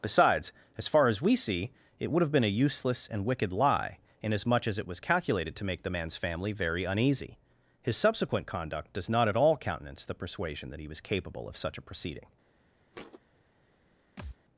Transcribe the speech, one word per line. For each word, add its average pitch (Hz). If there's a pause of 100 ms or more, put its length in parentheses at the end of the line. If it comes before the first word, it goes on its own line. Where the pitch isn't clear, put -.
Besides, 107 (260)
as -
far 147
as 107
we 214
see, 95 (280)
it 107
would 165
have 147
been 139
a 101
useless 131
and 101
wicked 113
lie, 104 (220)
inasmuch 110
as 104
it 85
was 87
calculated 113
to -
make 92
the 92
man's 82
family 90
very 90
uneasy. 117 (440)
His -
subsequent 175
conduct 78
does 98
not 113
at 101
all 147
countenance 71
the -
persuasion 80
that 73
he 76
was 78
capable 78
of -
such -
a -
proceeding.' - (2250)